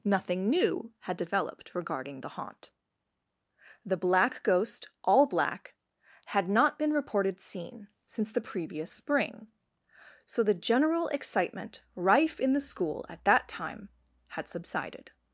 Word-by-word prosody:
Nothing 190 -1 +1
new 235 -6 +1
had 180 -1 -5
developed 180 +2 -3
regarding 140 -6 -5
the - - -8
haunt. - - -10 1.1
The 190 -1 0
"black 185 +7 +3
ghost 185 +5 +1
all 275 +2 +7
black" 285 - -2 0.5
had 200 -3 0
not 240 +9 +4
been 305 0 +2
reported 200 -10 0
seen 205 +4 -11 0.2
since 220 -2 -4
the 245 - 0
previous 160 -4 -6
spring. 280 -6 -1 0.8
So 235 - 0
the 210 -1 +4
general 295 - +2
excitement 285 -1 -3
rife 195 - +4
in 265 0 +3
the 285 - +2
school 180 - -3
at - - -15
that - - +6
time - - -8 0.4
had - - -7
subsided. - - -7
205 Hz, 135 wpm, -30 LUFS, 180-265 Hz, 1.1 s, all